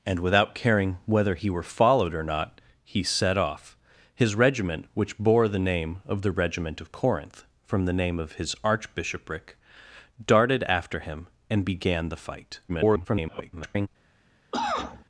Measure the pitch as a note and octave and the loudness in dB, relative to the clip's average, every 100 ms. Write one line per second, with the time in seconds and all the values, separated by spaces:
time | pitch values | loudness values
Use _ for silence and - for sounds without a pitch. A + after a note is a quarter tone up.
0 | - F2+ F2+ G2+ G#2+ - A#2+ G#2 F#2+ F2+ | -2 0 4 4 4 0 2 2 2 -4
1 | - G#2+ G2+ F2 G#2 F2 - - A#2 C3+ | 0 2 2 0 -2 -4 -6 2 4 4
2 | F2 D#2+ D#2 D#2 - - - _ - G#2 | 0 -2 -4 -4 -4 -10 -20 _ -6 -4
3 | F2+ - F#2+ F#2+ D#2+ C#2+ - _ _ _ | -2 0 0 2 0 -4 -16 _ _ _
4 | _ - A#2 G#2 B2+ B2+ F#2 D#2+ - - | _ 0 0 4 4 4 -2 -4 -6 -4
5 | G2+ - G#2+ A#2 A2 G2+ F#2 F2+ D#2+ F2+ | -4 0 4 6 4 2 0 0 -2 -8
6 | - G2+ G2 F#2 F2 F2 D#2+ D2+ D2+ - | -6 -2 -2 0 -2 -2 -6 -8 -14 -4
7 | C3 E2+ C#2+ - - _ _ G#2 F2+ F2+ | -2 -2 -8 -20 -20 _ _ 0 0 0
8 | F2+ E2+ D#2+ - E2 - G#2+ A2 - - | 0 -2 -6 -8 -8 -4 -2 -2 -2 -8
9 | D#2+ - - D#2+ - - _ - - - | -6 -8 -10 -12 -12 -20 _ -20 -20 -20
10 | - - A2 A2 A#2+ C3 - F2+ - D#2+ | -20 -14 4 4 4 0 0 -2 -2 -8
11 | - D2+ E2 _ _ G#2+ F#2+ F2+ F#2+ E2+ | -8 -12 -12 _ _ -2 0 -2 0 0
12 | E2 D#2+ - - - - - E2 G#2+ G#2 | -2 -6 -12 -14 -16 -20 -6 2 2 2
13 | F2 G#2 D#2+ - C#2+ E2+ D2+ G2+ G2+ _ | 0 -4 -4 -10 -14 -14 -6 -6 -6 _
14 | _ _ _ _ _ - G#5+ C#5 - - | _ _ _ _ _ -6 -4 -4 -8 -14